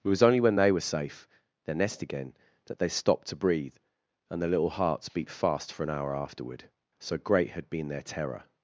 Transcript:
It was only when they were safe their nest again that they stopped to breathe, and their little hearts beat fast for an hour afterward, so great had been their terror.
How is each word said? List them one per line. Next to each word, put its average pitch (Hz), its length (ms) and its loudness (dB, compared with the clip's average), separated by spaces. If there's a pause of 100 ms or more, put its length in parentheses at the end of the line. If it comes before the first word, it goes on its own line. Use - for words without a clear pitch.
It - 40 -2
was 98 160 6
only 123 160 6
when 110 180 4
they 98 160 6
were 87 80 2
safe - 480 -6 (380)
their 78 100 -4
nest 95 260 -2
again 67 320 -8 (320)
that - 120 -12
they 87 100 0
stopped - 400 0
to 82 80 -10
breathe, 78 400 0 (540)
and 85 120 -4
their 85 80 0
little 82 200 2
hearts 85 380 -2
beat 80 220 -6
fast - 420 -2
for 80 120 -8
an 76 60 -4
hour 71 260 -4
afterward, 65 540 -10 (300)
so - 180 -6
great 92 340 2
had 82 180 -10
been 80 180 -4
their 71 140 -6
terror. 69 420 -6 (200)